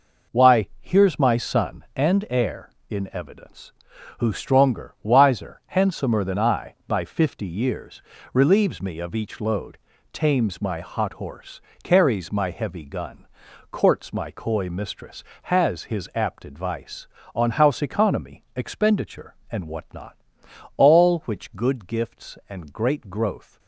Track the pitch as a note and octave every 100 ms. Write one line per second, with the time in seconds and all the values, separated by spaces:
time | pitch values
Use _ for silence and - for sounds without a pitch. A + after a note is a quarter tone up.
0 | _ _ _ B2 B2+ A#2+ G2+ - - F#3
1 | G3 - C3+ A#2 - A#2+ D#2+ - - -
2 | D3+ G3 G3+ B2 G#2 - - _ _ G2+
3 | G2 F#2+ D2 - - - - _ _ -
4 | - - A#2 G2 - C3+ C#3 F2+ B1 _
5 | G#2 B2 C#3 B2 - - _ F#3 G3 -
6 | B2+ A2 F#2+ F#2+ A2+ E2+ A1+ _ - G#2
7 | E2+ - D#3+ - G2 F2+ B2+ E2 A1+ -
8 | _ - - B2+ C#3+ G#3 G3+ F#2+ F#2+ E2
9 | F2 A2 G#2+ - G#2+ G#2 C2 - _ _
10 | _ - D#3 C3+ A2 - G2 E2 F2+ -
11 | G#2 - F#2 B1 - - _ _ - F3+
12 | D#3 G#2 E2+ G2+ F#2 E2+ G#2+ F2 C#2+ F#2
13 | D#2 A#1+ - _ - - _ - G3 C#3
14 | - G#2 D#2 - - A2 F#2 F2 G2+ -
15 | - - - - - F#3 D3 F2 - G#2+
16 | F2 A#2 G#2+ - D#2 D2 F2+ E2 - -
17 | - _ - A2+ A#2+ A#2+ D3+ - C#3 -
18 | G#3+ A2+ C2 D2 _ - - - G#3+ G3
19 | G#2+ - - _ - G#2+ D#2+ D#2 - D#2
20 | A2+ _ _ _ - - - - C#3 E3
21 | F3 E3+ - G#2+ - G2+ A#2+ C3 F#2+ A2+
22 | A#2 _ - - _ F#2+ D#2 - A#2+ D3
23 | G2 G2 G#2+ - - _